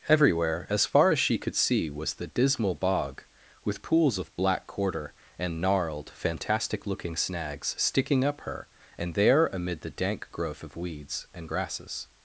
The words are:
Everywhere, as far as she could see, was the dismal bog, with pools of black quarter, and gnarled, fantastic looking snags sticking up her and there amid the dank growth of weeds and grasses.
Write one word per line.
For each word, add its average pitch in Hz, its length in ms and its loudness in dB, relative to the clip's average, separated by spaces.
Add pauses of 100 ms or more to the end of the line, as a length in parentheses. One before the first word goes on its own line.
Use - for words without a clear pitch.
Everywhere, 87 600 4
as 107 160 2
far 170 260 4
as 151 100 2
she - 180 2
could - 180 -4
see, 98 340 2
was 73 260 -6
the 87 120 -6
dismal 113 480 2
bog, 78 480 0 (420)
with 104 180 -2
pools 160 340 4
of - 180 -6
black 92 320 0
quarter, 85 460 -2 (240)
and 85 240 -2
gnarled, 85 500 0
fantastic - 760 -2
looking 90 300 -4
snags 80 600 -4
sticking 135 480 0
up 143 160 -2
her - 260 -8 (300)
and 87 160 -4
there 123 340 6
amid 87 340 -2
the 85 80 -6
dank 95 420 -2
growth 80 320 -4
of 78 120 -12
weeds 82 580 -8
and 85 140 -10
grasses. - 640 -6 (160)